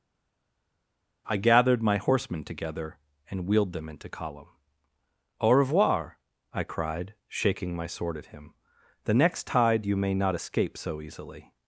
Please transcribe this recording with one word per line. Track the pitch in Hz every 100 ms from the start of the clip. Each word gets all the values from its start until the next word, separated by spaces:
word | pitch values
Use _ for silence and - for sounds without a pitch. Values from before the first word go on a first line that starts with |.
| _ _ _ _ _ _ _ _ _ _ _ _ -
I | 107
gathered | 110 117 123 123
my | 110 101
horsemen | - 131 - 85
together | 76 82 80 78 78 - _ _ _
and | 95 90
wheeled | 107 98
them | 87 78
into | 73 87
column. | - 80 71 - _ _ _ _ _ _ _ _ _
'Au | 113
revoir,' | 131 131 165 208 92 78 _ _ _ _
I | 95
cried, | 87 - 80 80 95 - _
shaking | - 101 92 90 85
my | 85
sword | - 85 78
at | -
him. | 78 76 _ _ _ _ _ -
'The |
next | 110 170 - -
tide | 135 117 113 101
you | 101
may | 98
not | 95 98
escape | 90 - - 90 -
so | 87 78
easily.' | 78 76 76 76 - _